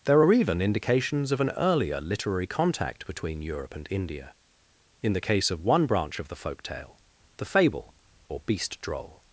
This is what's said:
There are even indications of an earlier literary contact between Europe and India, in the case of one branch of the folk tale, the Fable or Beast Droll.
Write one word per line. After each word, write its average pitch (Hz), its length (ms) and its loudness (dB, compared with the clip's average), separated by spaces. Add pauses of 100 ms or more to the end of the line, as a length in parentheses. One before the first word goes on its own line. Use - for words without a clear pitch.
There 143 140 6
are 156 120 8
even 135 300 4
indications 131 720 0
of 135 80 0
an 135 160 2
earlier 113 420 0
literary 92 480 -2
contact - 580 -2
between 80 360 -6
Europe 76 340 -8
and 76 160 -8
India, 78 420 -6 (720)
in 107 80 2
the 92 80 0
case 98 320 0
of 85 140 -6
one 147 220 4
branch 85 320 0
of 76 100 -10
the - 80 -12
folk - 260 -8
tale, - 360 -12 (360)
the - 100 -8
Fable 151 480 2 (360)
or 71 160 -8
Beast - 340 -4
Droll. - 440 -8 (100)